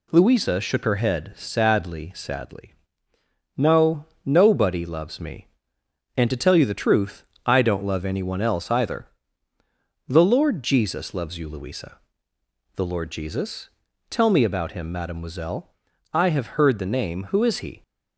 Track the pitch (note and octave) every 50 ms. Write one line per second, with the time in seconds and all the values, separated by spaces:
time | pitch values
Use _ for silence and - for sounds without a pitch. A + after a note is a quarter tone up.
0 | _ _ - E3 F3+ A#3 C4 G#3+ - - F2+ F#2+ - - - C3 - A2+ G2+ G2
1 | A#2 G#2+ F2+ D#2 D#2+ G2+ - - - - - A#2 A2 A2 A2 G#2 E2 F2 E2 D#2+
2 | D#2 F#2 F#2+ - - - C2+ C#2 A#1+ _ - - - - _ _ _ _ _ _
3 | _ _ _ _ _ _ _ _ _ _ _ - C#3 D#3 D#3+ D#3+ D#3+ D#3+ D#3+ D3
4 | D3 _ _ _ _ C#3 C#3 E3 G3+ A3 G3 A#2+ A2 F#2 E2+ F2 E2+ E2 E2 D#2+
5 | D#2 D2+ - - E2 D#2 C2 A1 - _ _ _ _ _ _ _ _ _ _ _
6 | _ _ _ - A#2+ A2+ C3 A#2+ - F#3 F#3 E3 C#3+ G#2 G2+ - - A#3+ E3+ A2
7 | G2 G2 - - _ _ _ _ _ B2 B2 C3 A#2+ A2+ G#2 F#2+ G2+ G2 G2 F#2
8 | F2+ F#2+ F#2+ G2 F#2 F#2 F#2 F#2 G#2+ A#2 G2 F2 - - A#2 B2 A#2+ F2 D2+ G#1+
9 | - _ _ _ _ _ _ _ _ _ _ _ _ _ _ _ _ _ _ _
10 | _ - C3 D3+ F3 G3 A#3 C4+ D4+ D4+ A3 D3+ - - C#3 B2+ A2 G2 - C#2+
11 | D2 - - F#2 F2 D#2 E2+ E2+ E2 D2+ D2+ C#2+ C#2+ D2 C#2 - - - - _
12 | _ _ _ _ _ _ _ _ _ _ _ _ _ _ _ - F#2 F2 F2 E2+
13 | E2 D#2 - E2 D#2 D#2 F2+ B2 F#3+ A3 - - - _ _ _ _ _ _ _
14 | _ _ - - A3+ A3 G3+ D3+ A#2+ G2+ F2+ F#2 E2+ D#2 - F#2 E2 E2 F2 F2+
15 | E2+ E2 E2 E2 E2 E2+ E2 E2+ D#2+ E2 F#2+ C#3 - _ _ _ _ _ _ _
16 | _ _ - D#3+ F3+ F#3 D#3 D3 A2+ - - - D3+ C#3 B2 G2 G2 F#2+ A2+ C3
17 | A2 E2+ E2+ F2+ F#2+ - - G3+ A#3 A#3+ G3 - - D2+ - - _ _ _ _
18 | _ _ _